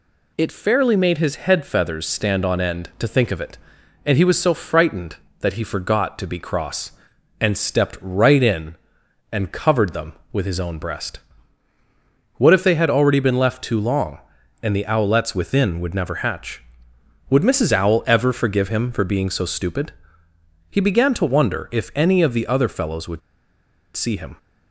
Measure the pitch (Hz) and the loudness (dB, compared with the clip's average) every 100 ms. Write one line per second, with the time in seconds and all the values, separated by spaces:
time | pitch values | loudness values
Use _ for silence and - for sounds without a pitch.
0 | _ _ _ - 160 - 208 254 262 202 | _ _ _ -4 -4 -2 0 2 4 4
1 | 180 156 156 - - 185 - 101 82 80 | 2 2 0 -2 0 0 2 -2 0 -4
2 | - - 104 95 92 90 90 87 85 - | -6 -4 0 0 0 0 -2 -4 -10 -8
3 | 113 131 120 87 82 - - - _ _ | -2 0 0 -4 -8 -12 -20 -20 _ _
4 | 147 135 180 175 180 165 - 165 170 104 | 0 4 4 4 0 -2 0 2 2 -2
5 | 85 - _ _ 101 98 110 98 90 110 | -10 -14 _ _ -4 -2 -4 -4 -2 -2
6 | 87 - 87 87 - 90 73 - - - | -2 -6 -8 -8 -4 -6 -4 -8 -10 -16
7 | _ _ _ _ 107 98 - 117 101 - | _ _ _ _ -2 -2 -2 0 -2 -4
8 | 95 92 120 143 123 85 78 80 _ _ | -6 2 4 6 2 0 -8 -16 _ _
9 | _ _ _ 107 95 - - 135 98 82 | _ _ _ -6 -6 0 0 2 0 -2
10 | 78 - _ 107 95 90 87 82 82 76 | -10 -16 _ -4 -4 -4 -4 -6 -8 -8
11 | - - _ - _ _ _ _ _ _ | -10 -12 _ -20 _ _ _ _ _ _
12 | _ _ _ _ 135 180 185 160 165 127 | _ _ _ _ 6 6 4 2 2 4
13 | 143 143 131 123 131 - - 113 110 143 | 4 4 2 2 0 -2 -4 -2 0 -2
14 | 85 69 _ _ _ _ 110 101 101 110 | -2 -8 _ _ _ _ -2 -2 0 0
15 | 101 113 113 95 85 135 117 85 87 95 | 2 2 0 -4 0 0 0 -2 -4 -4
16 | 90 87 123 90 - - - - - _ | -4 -4 -6 -6 -12 -16 -20 -20 -20 _
17 | _ _ - 135 202 269 185 98 101 113 | _ _ 0 2 4 2 2 2 4 2
18 | - 113 127 123 113 98 98 110 123 123 | 2 2 2 0 0 0 0 -2 -2 -2
19 | 92 98 95 - 90 - 87 131 151 - | -2 0 -2 -2 -4 -2 -4 -4 -8 -12
20 | - _ _ _ _ _ _ 202 190 202 | -20 _ _ _ _ _ _ 0 2 2
21 | 277 240 147 139 120 80 82 120 - - | 2 0 0 2 2 -2 -4 -4 -4 0
22 | 170 190 156 117 110 135 120 - 80 82 | 2 4 2 0 -2 0 0 -2 -6 -6
23 | 85 82 _ _ _ _ _ _ _ - | -8 -10 _ _ _ _ _ _ _ -6
24 | 123 101 73 - _ _ _ | -4 -4 -8 -16 _ _ _